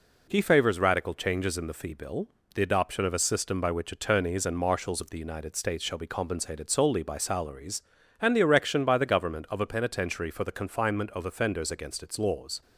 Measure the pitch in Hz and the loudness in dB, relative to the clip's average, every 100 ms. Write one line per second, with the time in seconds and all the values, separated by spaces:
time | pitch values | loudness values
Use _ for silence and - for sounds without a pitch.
0 | _ _ _ 202 - 156 117 87 92 90 | _ _ _ 0 6 6 6 4 4 4
1 | 90 82 98 90 95 85 82 78 87 76 | 0 -4 -2 0 0 -2 -6 -8 -10 -10
2 | 71 110 214 _ _ - 92 95 - - | -8 -6 -8 _ _ -4 2 2 2 0
3 | 95 87 - 104 - 95 87 85 - - | 0 0 0 0 -2 -2 0 -2 -4 -8
4 | - 104 87 92 90 85 87 92 - 87 | 2 2 2 -2 -2 0 0 0 -2 -6
5 | 85 85 80 80 78 - - 82 - 82 | -6 -8 -8 -8 -8 -6 -4 -4 -6 -6
6 | 82 - 85 87 - 78 - - 147 101 | -6 -4 -2 -4 -6 -8 -2 2 4 2
7 | 76 73 - 92 78 67 76 - _ _ | -2 -6 -4 -2 -4 -8 -10 -10 _ _
8 | _ _ 226 233 165 147 - 147 131 127 | _ _ 2 4 6 6 6 0 4 2
9 | 135 95 87 78 78 101 104 110 120 - | 4 2 2 -6 -6 -4 -2 -2 -2 -2
10 | 90 - 82 - 101 - 98 - 110 104 | -4 -2 -6 -4 -6 -4 -6 0 0 0
11 | 101 - 90 - 113 85 78 82 73 - | -2 -6 -8 -2 -2 0 -4 -6 -8 -12
12 | - - 104 71 65 - _ | -10 -2 -2 -2 -6 -12 _